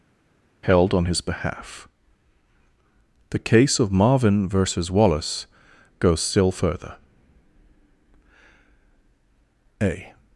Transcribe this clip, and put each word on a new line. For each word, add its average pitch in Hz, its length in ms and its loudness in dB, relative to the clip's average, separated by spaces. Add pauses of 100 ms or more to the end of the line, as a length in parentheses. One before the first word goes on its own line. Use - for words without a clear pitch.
(640)
held 95 300 4
on 87 120 0
his 87 180 -4
behalf. - 680 -10 (1400)
The 107 100 -6
case 120 400 2
of 101 120 0
Marvin 104 560 2
versus 92 440 -2
Wallace 92 560 0 (520)
goes 85 220 2
still 92 300 0
further. - 460 -6 (2750)
A. - 320 -4 (220)